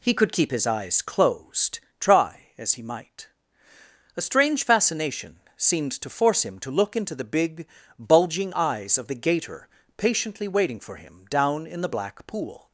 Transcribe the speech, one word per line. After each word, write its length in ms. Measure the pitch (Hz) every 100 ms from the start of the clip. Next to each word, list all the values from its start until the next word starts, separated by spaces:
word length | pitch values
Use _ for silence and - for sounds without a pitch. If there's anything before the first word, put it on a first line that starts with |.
He 120 | -
could 180 | 240 214
keep 200 | - 160
his 160 | 120 117
eyes 360 | 110 95 -
closed, 800 | - - 156 87 - - - - _ _
try 520 | - 190 95 87 _ -
as 160 | 113
he 80 | -
might. 460 | 113 117 - - - _ _ _ _ - - _ _ -
A 60 |
strange 420 | - 262 285 294
fascination 760 | - 226 - 160 156 - 82 76 _ _
seemed 360 | - 170 143
to 180 | - 127
force 360 | - 226 - 110
him 140 | 95
to 120 | 135
look 240 | 143 202 226
into 200 | 208 131
the 80 |
big, 420 | 113 156 165 160 156 - - -
bulging 560 | 113 160 175 160 196
eyes 460 | 170 160 113 101 131
of 100 | 117
the 80 |
'gator 540 | 123 160 170 - - - _ _ -
patiently 500 | 214 220 226 202 208
waiting 320 | 190 180 110
for 180 | - 90
him 280 | 87 85 95
down 360 | 143 143 147
in 160 | 160 175
the 80 | 175
black 380 | 110 101 - -
pool. 360 | 214 131 - _